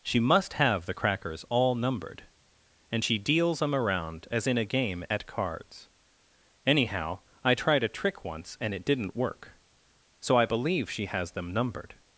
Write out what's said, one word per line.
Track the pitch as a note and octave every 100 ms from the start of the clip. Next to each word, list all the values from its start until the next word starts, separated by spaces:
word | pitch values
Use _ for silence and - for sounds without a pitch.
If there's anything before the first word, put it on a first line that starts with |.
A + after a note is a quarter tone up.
"She | - A#2+
must | A#2+ F#3 -
have | - C3+ G2
the | E2+
crackers | - G#2+ G2 E2+ D#2+ -
all | A#2+ B2+
numbered | A#2+ B2 B2+ - - - _ _ _ _ _ _
and | A2+
she | - A2
deals | G#2 D#3+ E3+ D#3+
'em | D3
around | C#3 A2 F#2 E2 E2 -
as | A#2+ C3+
in | B2
a |
game | G#2 C3 A#2 F2 F2
at | G#2 -
cards. | - F#2 D#2+ - - - _ _ _ _ _ _ _
Anyhow, | - D3 A2 F#2+ D#2+ F#2 _ _
I | B2+
tried | B2 - D3
a | A2+
trick | - G3+ -
once | F2+ D#2+ - -
and | A2
it | G2
didn't | A2+ C#3 G2
work, | A2+ A#2+ - - - _ _ _ _ _ _
so | - B2
I |
believe | A#2 A2+ C#3 F3+ G#2
she | -
has | G2 F#2+ F2
them | - F2
numbered." | G#2 B2 E2+ - - _